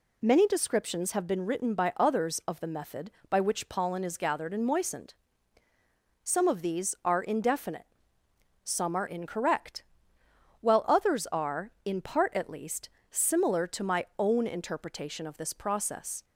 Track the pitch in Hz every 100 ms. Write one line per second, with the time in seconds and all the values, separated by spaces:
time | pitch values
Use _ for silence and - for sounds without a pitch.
0 | _ _ 220 277 415 381 - 220 - 175
1 | 180 208 175 190 185 269 247 196 180 -
2 | 269 254 165 - - 175 165 156 147 131
3 | 175 _ _ 196 196 214 - - 180 185
4 | 185 165 160 151 160 208 233 311 359 131
5 | 71 _ _ _ _ _ _ _ _ _
6 | _ _ - 359 359 202 170 165 190 -
7 | 175 175 190 220 233 277 - 156 - _
8 | _ _ _ _ _ _ - - 175 175
9 | 202 170 170 214 269 320 - - _ _
10 | _ _ _ _ _ _ 226 220 - 339
11 | 403 262 - 160 147 143 202 _ - 190
12 | - 294 370 196 - 151 151 - - _
13 | _ - - 330 359 170 175 - 196 175
14 | - - 208 240 226 175 - 160 160 -
15 | 151 - 156 151 180 - 208 208 - -
16 | - - _